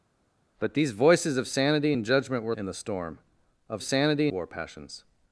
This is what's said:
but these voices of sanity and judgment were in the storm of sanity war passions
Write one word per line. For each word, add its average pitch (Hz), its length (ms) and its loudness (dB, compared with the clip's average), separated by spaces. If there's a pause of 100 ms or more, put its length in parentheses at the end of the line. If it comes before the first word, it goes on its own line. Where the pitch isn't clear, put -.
(580)
but - 160 -2
these 139 180 2
voices 147 440 4
of 143 100 -2
sanity 147 460 2
and 123 140 0
judgment 123 400 0
were 113 100 -2
in 101 100 -6
the 92 80 -4
storm 87 460 -6 (500)
of 104 140 -6
sanity 147 500 2
war 90 140 -4
passions 76 580 -12 (280)